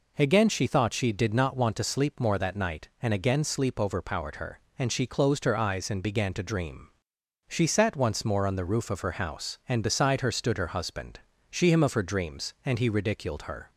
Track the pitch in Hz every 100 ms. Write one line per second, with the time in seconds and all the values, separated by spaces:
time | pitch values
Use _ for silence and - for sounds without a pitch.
0 | _ - 143 190 220 - 131 147 113 -
1 | 123 101 113 113 135 127 117 101 110 -
2 | 143 - 120 98 95 98 92 78 - _
3 | 120 104 123 139 156 - 131 - 104 92
4 | - 95 76 - 82 - _ - 123 -
5 | 127 - 139 143 139 110 107 95 - 98
6 | 104 107 98 90 92 104 82 67 - _
7 | _ _ _ _ _ - 160 - 220 151
8 | 120 101 113 101 98 95 87 113 - 98
9 | 92 - 87 71 - - - 120 104 -
10 | 139 135 123 - - 104 85 92 80 -
11 | 60 - _ _ _ - 180 165 139 120
12 | 90 98 82 71 - _ - 113 120 104
13 | 98 101 - 73 - 67 -